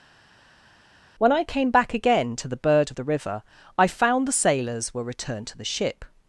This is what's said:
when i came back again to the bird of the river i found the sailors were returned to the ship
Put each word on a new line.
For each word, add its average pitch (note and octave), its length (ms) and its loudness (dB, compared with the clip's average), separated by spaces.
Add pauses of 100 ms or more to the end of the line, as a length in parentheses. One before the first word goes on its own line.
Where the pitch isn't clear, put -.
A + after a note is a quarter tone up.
(1160)
when A#3 140 4
i D#4+ 120 2
came C4 280 0
back B3 240 2
again F3 400 2
to - 120 -10
the B2 160 -8
bird D3+ 280 4
of B2+ 60 -14
the B2+ 100 -8
river C3 380 -4 (360)
i F#3 80 6
found B3 400 0
the C4+ 60 -4
sailors A#2+ 600 0
were A#2+ 120 -6
returned A#2+ 440 -8
to - 80 -18
the C3+ 80 -14
ship - 400 -4 (240)